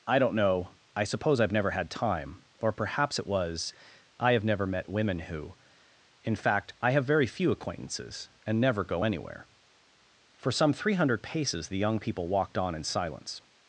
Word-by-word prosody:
"I -, -, +5 dB
don't -, -, +3 dB
know. 95 Hz, -4 st, +3 dB, 0.3 s
I 105 Hz, -, +2 dB
suppose 140 Hz, +7 st, +1 dB
I've 110 Hz, -2 st, +4 dB
never 105 Hz, -3 st, +2 dB
had -, -, -2 dB
time, -, -, -3 dB, 0.2 s
or 110 Hz, -, +3 dB
perhaps 110 Hz, +7 st, 0 dB
it -, -, -7 dB
was 85 Hz, -4 st, -1 dB, 0.5 s
I 125 Hz, +1 st, +5 dB
have 115 Hz, -3 st, +3 dB
never 105 Hz, -2 st, +1 dB
met 95 Hz, -1 st, -3 dB
women 100 Hz, -3 st, 0 dB
who.... 80 Hz, -4 st, -9 dB, 0.7 s
In 110 Hz, -, 0 dB
fact, 100 Hz, -1 st, +1 dB
I 120 Hz, +1 st, +4 dB
have 145 Hz, 0 st, +4 dB
very 150 Hz, 0 st, +5 dB
few 105 Hz, -, +1 dB
acquaintances -, -, -7 dB, 0.2 s
and 110 Hz, +1 st, +1 dB
never 120 Hz, -5 st, +3 dB
go -, -, -1 dB
anywhere." -, -, -3 dB, 0.9 s
For -, -, -2 dB
some 155 Hz, -2 st, +5 dB
three 215 Hz, +10 st, +1 dB
hundred 135 Hz, -, +3 dB
paces 130 Hz, -, -2 dB
the 95 Hz, -, -5 dB
young 105 Hz, +2 st, +1 dB
people 95 Hz, -5 st, -4 dB
walked 95 Hz, -1 st, 0 dB
on 90 Hz, -2 st, 0 dB
in 80 Hz, -1 st, -7 dB
silence. -, -, -4 dB
105 Hz, 185 wpm, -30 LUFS, 95-120 Hz, 0.9 s, I